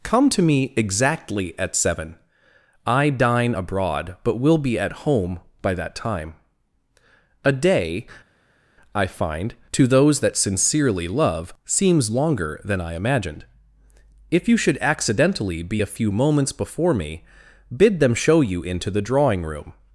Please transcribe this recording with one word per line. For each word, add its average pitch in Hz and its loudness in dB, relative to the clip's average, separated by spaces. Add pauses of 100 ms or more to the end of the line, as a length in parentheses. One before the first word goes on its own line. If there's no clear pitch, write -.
Come 262 2
to - 0
me 143 2
exactly 104 -2
at 92 -4
seven; 82 0 (720)
I 139 2
dine 120 2
abroad, 87 -4
but 117 0
will 156 4
be 131 -2
at 90 -4
home 92 0 (200)
by 98 -2
that 85 -6
time. 80 -8 (1080)
A 139 2
day, 131 0 (880)
I 101 0
find, 87 -6 (180)
to 143 4
those 135 4
that 104 -2
sincerely 98 0
love, 92 -2 (120)
seems 170 2
longer 113 -2
than 98 -2
I 85 -6
imagined. 98 -4 (840)
"If 175 2
you 233 4
should 165 0
accidentally 117 0
be 104 -2
a - -4
few 107 0
moments 139 2
before 160 -2
me, 78 -6 (520)
bid 185 4
them 123 6
show 156 4
you 92 0
into 90 -4
the 104 0
drawing 113 0
room." 78 -10 (220)